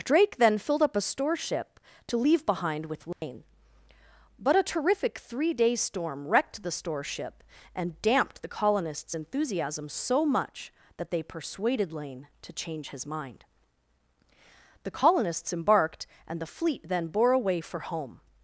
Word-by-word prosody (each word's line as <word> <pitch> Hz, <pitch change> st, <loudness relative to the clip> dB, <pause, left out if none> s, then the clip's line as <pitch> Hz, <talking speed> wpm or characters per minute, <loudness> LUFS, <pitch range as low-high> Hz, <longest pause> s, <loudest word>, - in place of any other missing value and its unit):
Drake 375 Hz, +9 st, +5 dB
then 225 Hz, -3 st, +7 dB
filled 295 Hz, +9 st, +1 dB
up 290 Hz, -, +3 dB
a 205 Hz, -, +3 dB
store 275 Hz, -, 0 dB
ship 330 Hz, -, -5 dB, 0.3 s
to 240 Hz, -, 0 dB
leave 300 Hz, +6 st, +4 dB
behind 160 Hz, -5 st, -1 dB
with 155 Hz, 0 st, -9 dB
Lane. 175 Hz, -, -9 dB, 1.0 s
But -, -, +4 dB
a 385 Hz, -, +6 dB
terrific 380 Hz, +9 st, 0 dB
three 300 Hz, +8 st, -2 dB
day 235 Hz, -3 st, +4 dB
storm 165 Hz, -10 st, -3 dB
wrecked 225 Hz, -, +3 dB
the 175 Hz, -, -4 dB
store 155 Hz, -3 st, -4 dB
ship -, -, -7 dB, 0.3 s
and 175 Hz, -2 st, -5 dB
damped 245 Hz, +5 st, +3 dB
the -, -, -8 dB
colonists' 195 Hz, -8 st, -1 dB
enthusiasm 160 Hz, -, -3 dB
so 260 Hz, -, +1 dB
much 275 Hz, -3 st, -1 dB, 0.3 s
that -, -, -7 dB
they 165 Hz, -2 st, -1 dB
persuaded 195 Hz, -, -2 dB
Lane 145 Hz, -3 st, -10 dB
to 170 Hz, -, -14 dB
change 160 Hz, -5 st, -6 dB
his 135 Hz, 0 st, -8 dB
mind. 145 Hz, -6 st, -8 dB, 1.4 s
The -, -, -6 dB
colonists 270 Hz, -, +3 dB
embarked 170 Hz, -1 st, +3 dB, 0.2 s
and 165 Hz, 0 st, -6 dB
the 165 Hz, -, -5 dB
fleet 320 Hz, -, -3 dB
then 175 Hz, -3 st, -1 dB
bore 230 Hz, +9 st, +4 dB
away 195 Hz, -10 st, +2 dB
for 170 Hz, +1 st, -8 dB
home. 155 Hz, -6 st, -7 dB
185 Hz, 155 wpm, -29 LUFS, 160-260 Hz, 1.4 s, then